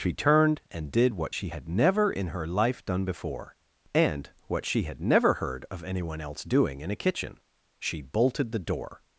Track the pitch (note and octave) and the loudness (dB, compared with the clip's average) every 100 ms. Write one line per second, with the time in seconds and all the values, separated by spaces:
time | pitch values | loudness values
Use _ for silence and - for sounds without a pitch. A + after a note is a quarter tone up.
0 | F#2 - D3 D#3 D#3 D3+ _ E2+ D2+ A2 | -2 2 4 6 6 2 _ -8 0 2
1 | B2 G2+ D#2 - F2+ E2 E2 F2+ D3+ G3 | 2 2 -4 -4 -6 -6 -2 2 4 4
2 | G#2+ F2 F2+ F2 E2 F#2 A#2 B2+ - F#2 | 0 0 -4 -4 -2 2 2 0 -2 0
3 | F#2 F2 D#2+ B1+ G#1+ _ _ _ _ D#3+ | 0 -4 -6 -6 -10 _ _ _ _ 2
4 | D3 D2 C#3+ _ _ F3 - A#2 D#2 C#2+ | 2 0 -8 _ _ -4 0 -2 -2 -4
5 | F#2 G3 A#3+ A2+ D2+ B1+ - E2+ E2 F#2 | 2 4 4 0 -4 -6 -8 -10 -4 -4
6 | E2+ D#2 D2+ D2 E2 C3 F2+ C2+ E2 G#2 | -4 -6 -8 -10 0 2 2 -2 -6 -2
7 | F#3 - B1 - _ _ _ _ - D#2 | -2 -2 -10 -12 _ _ _ _ -8 -6
8 | C#2 G#2+ B2+ - A#2+ A2+ F2 D2+ A#1 - | -4 2 2 2 -2 -2 -2 -4 -4 -14
9 | _ | _